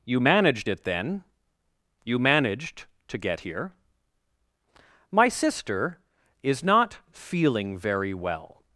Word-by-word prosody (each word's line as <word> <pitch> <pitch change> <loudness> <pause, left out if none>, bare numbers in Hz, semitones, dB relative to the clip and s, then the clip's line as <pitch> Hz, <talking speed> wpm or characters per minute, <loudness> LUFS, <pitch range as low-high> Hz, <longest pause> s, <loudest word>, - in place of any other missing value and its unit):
"You 125 +2 0
managed 140 - +4
it, 100 - -3
then? 170 - -4 0.8
You 120 +2 -1
managed 135 +1 +2 0.2
to - - -7
get - - -4
here?" - - -8 1.4
"My 225 +5 +6
sister 225 - -2 0.4
is 135 +1 -1
not 220 +5 +4
feeling 120 - -1
very 100 0 -2
well. 90 -3 -8
135 Hz, 110 wpm, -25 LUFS, -, 1.4 s, My